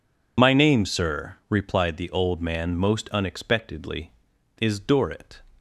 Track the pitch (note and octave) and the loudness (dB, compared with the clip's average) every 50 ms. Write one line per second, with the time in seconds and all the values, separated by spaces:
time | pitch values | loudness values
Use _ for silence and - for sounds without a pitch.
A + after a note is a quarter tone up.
0 | _ _ _ _ _ _ _ A#2+ B2 C3 C3 C3+ D3 D#3 C#3+ A#2 G2 - - - | _ _ _ _ _ _ _ 4 4 6 6 6 6 6 6 4 2 0 -2 -4
1 | F2+ D#2+ D2 C#2+ - - - _ _ _ G#2+ G2+ - - - F#2+ F2+ E2+ D#2+ E2 | -2 -2 -4 -6 -10 -14 -18 _ _ _ -2 -2 -2 0 0 0 0 0 -2 -6
2 | F2+ - - F#2 F#2 F2+ F2+ E2 E2+ E2 E2 E2 E2 F2 F2 E2+ F#2+ G2+ A2 A2 | -8 -6 -2 -2 0 0 -2 -4 -4 -4 -4 -4 -4 -4 -2 0 0 0 0 -2
3 | - - - G#2 G2 F2+ - - - - A#2 A2 - - - D#2 D#2 D#2+ D#2 D#2+ | -4 -6 -4 -4 -4 -4 -8 -10 -2 -2 -2 -2 -2 -10 -14 -12 -10 -8 -8 -8
4 | E2 - _ _ _ _ _ _ _ _ _ _ A2+ A2 G#2 G2 - - C#3+ C#3 | -10 -12 _ _ _ _ _ _ _ _ _ _ -2 -2 -2 -4 0 2 2 2
5 | A2 D#2+ - - - _ - - - _ _ _ | 2 -2 -4 -12 -16 _ -20 -20 -20 _ _ _